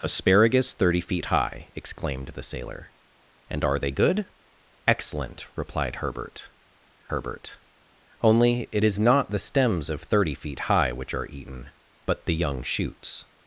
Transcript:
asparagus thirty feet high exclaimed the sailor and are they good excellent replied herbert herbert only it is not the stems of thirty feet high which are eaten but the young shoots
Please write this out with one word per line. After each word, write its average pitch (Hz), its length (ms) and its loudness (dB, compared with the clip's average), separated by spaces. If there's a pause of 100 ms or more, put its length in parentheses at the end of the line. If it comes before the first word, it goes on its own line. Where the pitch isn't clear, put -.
asparagus 113 680 4
thirty 87 280 2
feet 90 240 -4
high 65 500 -2
exclaimed 67 540 -6
the 65 120 -8
sailor 60 520 -4 (560)
and 78 140 -2
are 71 140 2
they 71 140 0
good 151 360 0 (600)
excellent - 680 -2
replied 71 420 -4
herbert - 520 -8 (580)
herbert - 500 -6 (640)
only 120 500 4
it 107 120 2
is 104 160 2
not 123 300 4
the 101 100 0
stems 95 500 2
of 76 120 -4
thirty 95 320 2
feet 69 280 -8
high 78 300 2
which 64 220 -8
are 64 140 -4
eaten 65 420 -12 (360)
but - 200 -2
the 85 100 0
young 71 280 0
shoots - 600 -4 (200)